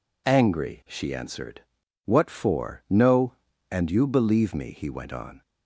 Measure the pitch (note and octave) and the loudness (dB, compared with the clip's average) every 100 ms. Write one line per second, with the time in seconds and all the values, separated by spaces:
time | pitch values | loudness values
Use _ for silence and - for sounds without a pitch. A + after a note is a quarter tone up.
0 | _ _ - C3+ A2+ D#2+ B1+ A1+ _ - | _ _ 2 4 4 0 -6 -10 _ -8
1 | C#2+ C2 B1 - A#1+ - _ _ _ _ | -6 -6 -10 -12 -12 -14 _ _ _ _
2 | - B2+ E3+ - A2+ D2 A1+ - _ G2+ | 0 0 0 -2 -2 -2 -4 -12 _ 4
3 | B2+ B2+ B2+ _ _ _ _ F#2 E2+ F#2+ | 6 4 0 _ _ _ _ -4 0 0
4 | C#3 B2+ A2 A2 A2 D2 B1 - D2 C2 | 0 0 2 2 0 -4 -10 -10 -10 -10
5 | B1+ B1+ A#1 - _ _ | -10 -12 -12 -18 _ _